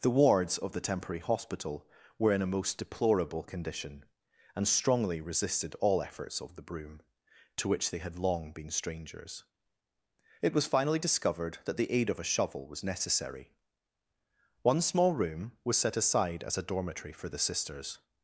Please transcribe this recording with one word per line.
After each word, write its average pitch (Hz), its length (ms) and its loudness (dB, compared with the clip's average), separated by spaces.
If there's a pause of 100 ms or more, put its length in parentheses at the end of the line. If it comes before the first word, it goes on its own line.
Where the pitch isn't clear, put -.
The 127 100 4
wards 117 460 6
of 90 140 -4
the - 100 -4
temporary 92 380 -4
hospital 82 680 -4 (300)
were 110 160 6
in 98 80 4
a 92 60 2
most 95 320 -2
deplorable 90 640 2
condition 78 600 -8 (500)
and 101 120 0
strongly 104 540 2
resisted 82 540 -4
all 98 260 2
efforts - 400 -8
of 78 160 -12
the 85 60 -14
broom, 78 400 -10 (560)
to - 100 -2
which - 220 0
they - 80 -6
had 85 200 -8
long 87 340 0
been 78 180 -10
strangers. 82 760 -8 (960)
It 170 120 2
was 151 120 4
finally 143 320 2
discovered 85 680 0
that 92 100 -2
the 117 140 2
aid 120 180 2
of 95 100 -2
a 87 60 -6
shovel 80 420 -2
was 73 160 -10
necessary. 65 720 -4 (1080)
One 135 180 6
small 180 340 4
room 92 500 -2
was 117 140 2
set 113 200 0
aside 92 460 0
as - 120 -4
a 95 60 -2
dormitory 90 500 -4
for - 160 -10
the 73 100 -8
Sisters. - 600 -6 (260)